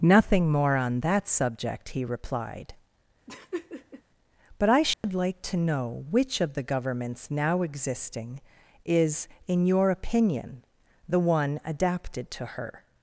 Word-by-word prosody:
Nothing 185 -2 +7
more 145 -2 +4
on 125 -1 0
that 195 +7 +1
subject, 120 -4 -1
he 130 - -4
replied; 120 -1 -7 1.9
but 205 - +3
I 265 +7 +7
should 215 -9 0
like 185 0 -2
to 190 - -4
know 140 -8 -1
which 255 - +2
of 165 -6 0
the 145 - -3
governments 125 -1 -4
now 155 +5 +1
existing 130 -5 -5 0.4
is 165 -2 +2 0.2
in 180 0 +3
your 190 +1 +5
opinion 180 - 0 0.5
the 180 +1 +3
one 155 -4 +2
adapted 175 +3 -3
to - - -7
her. - - -10
160 Hz, 130 wpm, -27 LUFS, 130-185 Hz, 1.9 s, Nothing